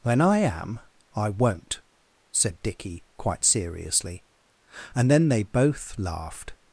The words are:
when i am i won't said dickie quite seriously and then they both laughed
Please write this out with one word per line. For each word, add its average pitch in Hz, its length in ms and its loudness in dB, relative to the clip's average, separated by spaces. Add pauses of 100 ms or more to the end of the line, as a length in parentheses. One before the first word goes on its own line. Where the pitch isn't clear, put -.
when 120 180 2
i 202 180 4
am 107 400 -2 (360)
i 107 140 -2
won't 101 520 -2 (500)
said - 300 0
dickie 92 440 -8 (120)
quite - 260 -2
seriously 87 800 -2 (680)
and 127 140 4
then 156 200 6
they 113 140 2
both - 540 0
laughed 82 560 -8 (200)